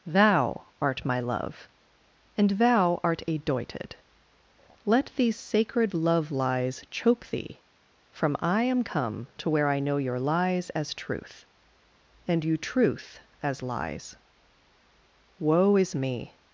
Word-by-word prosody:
Thou 190 0 +4
art 140 -1 -1
my 125 -2 0
love, 120 0 -5 0.7
And 205 -1 +4
thou 200 -5 +4
art 165 -1 +1
a 160 -1 0
doited. 140 -5 -5 0.9
Let 235 +6 +3
these 235 -5 +2
sacred 225 -1 0
love 165 -1 +1
lies 130 -1 -1
choke 235 0 +1
thee, - - -7 0.5
From 145 -3 -1
I 195 +7 +2
am 250 0 +2
come 115 - -4
to 165 - -3
where 150 -2 +3
I 140 0 +1
know 145 0 0
your 125 -2 -2
lies 180 +6 0
as 150 -2 -3
truth - - -9 0.8
And 170 -3 +1
you 160 0 +1
truth 225 +8 -1 0.2
as 140 -2 -3
lies 125 -2 -6 1.2
Woe 180 +6 +5
is 190 -1 +3
me. 130 -5 -5
160 Hz, 130 wpm, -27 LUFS, 140-200 Hz, 1.2 s, Woe